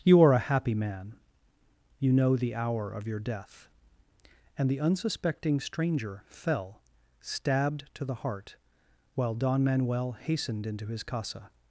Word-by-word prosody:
"You 180 -2 +11
are 145 -4 +10
a 125 +4 +2
happy 135 -3 +2
man; 105 -1 -5 0.8
you 135 -2 +3
know 130 0 +6
the 120 -3 -2
hour 115 -3 -2
of 105 -1 -8
your 110 -1 -4
death," 105 -2 -8 0.9
and 140 - +2
the 135 +1 0
unsuspecting 170 -3 0
stranger 135 -11 -3
fell, 95 +2 -4 0.4
stabbed 140 +2 -1
to 140 - -6
the 130 -1 -4
heart, 115 -5 -7 0.6
while 120 -4 -1
Don 130 +3 +2
Manuel 125 -2 +1
hastened 115 -5 -3
into 105 -1 -6
his 110 0 -5
casa. 110 -5 -7
125 Hz, 145 wpm, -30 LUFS, 110-140 Hz, 0.9 s, You